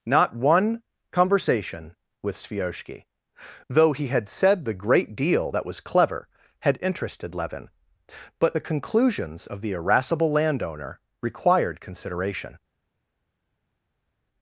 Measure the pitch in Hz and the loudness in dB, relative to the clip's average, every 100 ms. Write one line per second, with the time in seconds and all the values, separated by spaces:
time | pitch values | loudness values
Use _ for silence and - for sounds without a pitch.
0 | - 143 175 117 131 170 214 226 _ _ | 4 2 2 0 2 4 2 -4 _ _
1 | _ - 180 190 - 117 95 87 98 - | _ 0 2 2 2 0 -2 -12 -14 -20
2 | _ _ 101 - - 101 92 - - 57 | _ _ -6 -6 -6 -4 -4 -6 -12 -16
3 | _ _ _ _ - - _ 127 160 139 | _ _ _ _ -20 -20 _ 4 4 2
4 | 135 127 107 - 190 196 120 95 104 143 | 0 0 -2 2 4 4 -2 -4 2 2
5 | - 107 156 135 76 - - - - 180 | 2 -4 0 0 0 -4 -4 -10 0 2
6 | 170 82 - _ _ _ 151 131 185 180 | 4 0 -12 _ _ _ 0 0 -2 -4
7 | 107 - 90 87 82 73 58 _ _ _ | -8 -8 -8 -6 -6 -8 -14 _ _ _
8 | _ - - _ 165 156 - 156 - 214 | _ -20 -20 _ 0 0 -4 -4 0 2
9 | 254 - 82 82 - 101 107 92 85 117 | 2 0 -6 -10 -12 -8 -4 -2 2 2
10 | 135 160 160 151 156 135 87 76 69 - | 2 0 2 2 0 -2 -4 -6 -10 -12
11 | _ _ 120 - 180 185 98 80 - 90 | _ _ -6 0 4 4 2 -4 -12 -10
12 | 95 87 95 98 - - _ _ _ _ | -6 -2 -2 -4 -10 -16 _ _ _ _
13 | _ _ _ _ _ _ _ _ _ _ | _ _ _ _ _ _ _ _ _ _
14 | _ _ _ _ | _ _ _ _